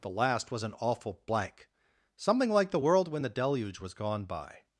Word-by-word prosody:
The 100 - -8
last 120 +4 +1
was 120 -3 -4
an 110 -1 -5
awful 115 -1 -2
blank: - - -3 0.5
something 245 +4 +3
like 200 -2 +5
the - - +1
world 175 +5 +5
when 150 -3 -4
the 130 - -1
deluge 125 -7 -2
was 95 0 -11
gone 105 0 -4
by. - - -10
125 Hz, 200 wpm, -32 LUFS, 105-160 Hz, 0.5 s, like